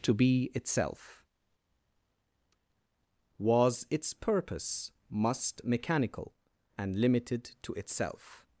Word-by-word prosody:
To 125 - +5
be 125 +3 +4
itself? - - -2 2.1
Was 120 +3 +4
its 155 0 -1
purpose 195 -6 -1 0.2
must 115 +5 0
mechanical 120 +1 -1 0.4
and 95 -1 -4
limited 120 +1 +1
to - - -7
itself? - - -4
120 Hz, 85 wpm, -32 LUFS, 115-130 Hz, 2.1 s, To